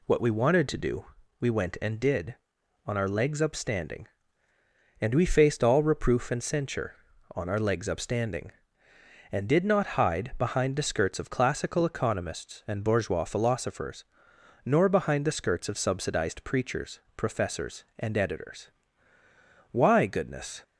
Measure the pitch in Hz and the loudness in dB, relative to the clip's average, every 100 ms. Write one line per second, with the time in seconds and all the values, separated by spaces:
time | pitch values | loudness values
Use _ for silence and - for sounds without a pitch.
0 | - 117 117 107 131 180 139 - 69 60 | 0 2 2 2 4 4 2 -2 -4 -4
1 | - - _ _ 120 110 90 - 107 110 | -8 -20 _ _ 0 0 -2 -4 -6 0
2 | 131 131 82 - _ _ _ _ - 104 | 0 0 -4 -14 _ _ _ _ -4 -2
3 | 98 104 135 147 156 - - 101 78 - | 0 0 -2 0 -2 -2 -4 -4 -4 -10
4 | - _ _ _ _ _ _ _ _ _ | -14 _ _ _ _ _ _ _ _ _
5 | 110 131 185 - 151 - 117 139 151 151 | 0 2 4 6 6 6 4 4 4 2
6 | - 123 - 120 - 151 135 - - - | 4 2 0 -6 -2 -4 -4 -6 -8 -12
7 | _ - _ - 87 104 107 90 92 82 | _ -20 _ -8 -4 0 0 0 -2 -4
8 | - 120 113 85 - _ _ _ _ - | -4 -4 -2 -6 -10 _ _ _ _ -20
9 | - - - 101 101 135 196 208 - - | -20 -20 -6 -4 2 2 4 0 0 2
10 | 104 85 113 - 120 131 131 143 143 - | 2 0 -6 -4 -2 0 -2 -2 -4 0
11 | 95 - - - 127 147 - 175 170 - | 0 0 -8 0 0 0 -2 0 -2 0
12 | 123 101 85 80 - - - 101 110 113 | 0 0 -4 -10 -14 -14 -6 -2 2 2
13 | 107 87 78 107 117 127 - - 67 - | 2 0 0 0 0 0 -4 -6 -10 -10
14 | - _ _ _ - _ 123 147 190 185 | -20 _ _ _ -20 _ 0 4 6 4
15 | - 147 147 - - 87 - 101 - 92 | 2 0 0 -2 0 0 -2 -2 -2 0
16 | - 85 82 - - 131 123 - 71 - | -2 -2 -2 -4 -2 -2 -2 -6 -8 -14
17 | _ - 110 - 101 - 65 - _ - | _ -6 -4 -2 -2 -2 -8 -10 _ -8
18 | 110 107 95 80 - - - _ _ _ | -2 0 -2 -4 -10 -16 -20 _ _ _
19 | _ _ _ _ _ _ _ 113 160 226 | _ _ _ _ _ _ _ 2 6 6
20 | 110 90 64 65 - - - | 4 -2 -6 -10 -14 -16 -18